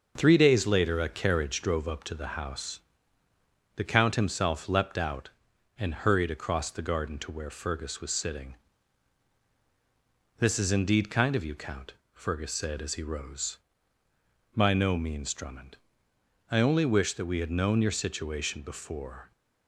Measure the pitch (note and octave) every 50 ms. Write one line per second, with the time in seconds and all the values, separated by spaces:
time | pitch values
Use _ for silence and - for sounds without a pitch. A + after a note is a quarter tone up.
0 | _ _ _ - - D3+ E3 D#3 D#3 C#3+ C3 G#2+ - G#2 G#2 F#2 F2 D#2+ E2 E2
1 | E2 D2+ - - - G2 F2 D#2+ D2 C#2+ - - - G2 E2+ D#2+ D2 E2 D#2 D2
2 | - - E2+ D2 D2 C#2 - D#2 D2 C#2+ C#2 - - - - - _ _ _ _
3 | _ _ _ _ _ _ _ _ _ _ _ _ _ _ _ - G2 - - A#2
4 | A2+ A2+ - B2 G#2 F2+ - - G2 E2+ D#2+ D#2 - - F#2 F#2+ F#2+ - - F#2
5 | E2+ D#2 C#2+ C2+ - - _ _ _ _ _ _ _ _ _ - G#2 F2+ D#2 -
6 | - G#2+ G2+ F#2 F2 D#2+ D#2+ - - - F2 D#2+ D2 - - - D#2+ E2+ E2+ D#2+
7 | D2+ D2 D2+ D2 - - D#2 D#2 D2+ C#2+ - - - F2 E2+ D#2 D#2+ D2 - -
8 | C#2+ C#2+ - - - E2+ D2 C#2+ C2+ C2 C2 _ _ _ _ _ _ _ _ _
9 | _ _ _ _ _ _ _ _ _ _ _ _ _ _ _ _ _ _ _ _
10 | _ _ _ _ _ _ _ _ A#2 A2 - - G2+ F2+ G2+ G2 F#2+ F#2 G#2+ G#2+
11 | G#2 - - A2+ A#2+ C#3 C#3 A#2+ E2 D#2 C#2+ - - - D2+ C2+ C2 - - _
12 | _ _ _ - - - E2 D2 D2+ D2 - - - D#2 D2+ D2 D2+ D#2 - -
13 | D#2+ D2+ D#2 D2 C#2+ C#2 C#2 C#2 - - - - _ _ _ _ _ _ _ _
14 | _ _ _ _ _ _ _ _ _ _ _ A2+ G#2 G2+ G2 F#2+ G2 F#2+ F#2 E2+
15 | D#2+ D#2+ D2+ D2 C#2+ - - - - C#2 B1+ C2+ C#2 C2+ - _ _ _ _ _
16 | _ _ _ _ _ _ _ _ _ _ A#2 A2+ A2+ C3+ D#3 D#3+ D#3+ C3+ G#2+ G2+
17 | F2+ - - - F#2 E2+ F2+ E2+ E2+ D#2+ F2 F2 F#2 G2+ A2 A2+ A2 G#2+ - -
18 | - F#2 - - D#2+ D2+ D2+ D2 C#2+ - - D#2 D2 - - - - - D#2+ D2
19 | C#2 B1+ C2+ C2 - _ _ _ _ _ _ _ _